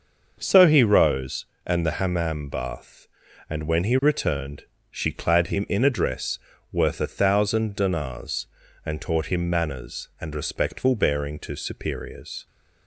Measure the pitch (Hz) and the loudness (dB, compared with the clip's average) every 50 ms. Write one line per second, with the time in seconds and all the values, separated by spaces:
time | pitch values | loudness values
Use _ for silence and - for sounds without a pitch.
0 | _ _ _ _ _ _ _ _ - - - 190 185 160 156 147 120 101 104 92 | _ _ _ _ _ _ _ _ -4 4 6 8 8 8 8 6 6 8 8 6
1 | 82 76 67 67 65 67 - - - _ _ _ _ - 87 87 82 80 - - | 6 6 4 0 -4 -6 -8 -10 -12 _ _ _ _ -2 0 2 2 0 0 0
2 | 95 92 90 87 85 82 78 76 73 69 69 67 62 64 60 - - - - - | -2 0 0 0 0 -2 -2 -4 -6 -6 -4 -4 -4 -6 -8 -10 -14 -20 -20 -20
3 | - _ _ _ _ _ - - - _ 78 76 76 76 82 85 90 107 123 135 | -20 _ _ _ _ _ -20 -20 -10 _ -6 -4 -2 0 0 0 2 2 0 2
4 | - 95 - - - 90 73 69 67 69 73 - - _ _ _ _ _ - - | 2 2 0 2 -2 -2 -2 -2 -4 -8 -10 -12 -16 _ _ _ _ _ -10 -4
5 | - 82 - - - 87 85 87 85 - 107 101 98 - 90 101 123 143 123 - | -4 -4 -4 -2 0 2 2 2 2 0 -2 -4 -2 -2 0 2 2 0 2 0
6 | 82 67 64 - - - - - _ _ - _ _ _ - 87 80 76 76 - | -2 -2 -2 -6 -8 -10 -10 -10 _ _ -20 _ _ _ 0 0 2 2 2 -2
7 | 78 - - - 101 98 98 104 107 98 - 110 113 107 101 - 101 92 90 80 | -6 -6 0 0 2 2 4 2 2 0 0 -2 -2 -2 -2 0 0 0 0 0
8 | 73 65 62 58 - - - - - _ _ _ _ - _ _ _ 80 78 76 | -2 -4 -6 -8 -10 -8 -8 -10 -10 _ _ _ _ -20 _ _ _ -6 -6 -4
9 | - - 82 80 80 - 92 87 87 87 85 85 85 78 69 64 58 57 - - | -2 0 0 0 0 0 -2 -2 0 0 0 0 0 -2 -4 -8 -10 -10 -12 -14
10 | - _ _ _ 82 80 73 76 71 - - - 76 73 - - - 131 127 107 | -14 _ _ _ -8 -6 -6 -6 -6 -8 -2 -2 -2 -2 -2 -2 0 0 0 2
11 | 90 76 73 73 73 71 76 76 - - 73 - - - - _ - 80 69 64 | 0 0 0 0 -2 -4 -6 -8 -8 -10 -10 -8 -8 -10 -10 _ -6 -6 -6 -6
12 | 65 65 65 69 67 - - - - _ _ _ _ _ _ _ _ | -8 -10 -12 -14 -14 -14 -16 -16 -18 _ _ _ _ _ _ _ _